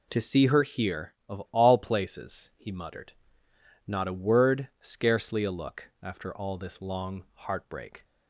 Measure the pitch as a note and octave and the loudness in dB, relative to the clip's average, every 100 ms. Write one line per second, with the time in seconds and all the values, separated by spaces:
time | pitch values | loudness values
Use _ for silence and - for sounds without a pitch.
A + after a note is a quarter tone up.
0 | _ A#2+ - C3+ C3+ D3 C#3 - G#2+ D#2+ | _ -2 2 4 6 4 2 -2 -2 -2
1 | D#2+ _ - G2+ - A2+ A#2+ B2 - G#2+ | -8 _ -14 -12 -4 6 6 6 4 0
2 | F#2+ - - - - _ A2 F#2 E2 - | 0 -8 -12 -14 -16 _ -10 -8 -10 -12
3 | - _ _ _ _ _ _ _ - G2+ | -18 _ _ _ _ _ _ _ -6 -4
4 | F#2+ F#2 G2 A#2+ C3 C3+ C3+ _ - - | -2 -2 4 6 6 2 -4 _ -14 -2
5 | A#2 A2+ - A2 G2+ F2+ D2 - - _ | 2 2 0 -2 -2 -4 -8 -12 -20 _
6 | F#2+ - G2 - G2 F#2+ F2+ - F#2+ F#2 | -14 -10 -12 -8 -8 -6 -8 -10 -8 -6
7 | F#2 F#2+ - _ - F#2+ _ D2+ G#1+ - | -6 -8 -12 _ -6 -6 _ -12 -12 -18
8 | _ _ | _ _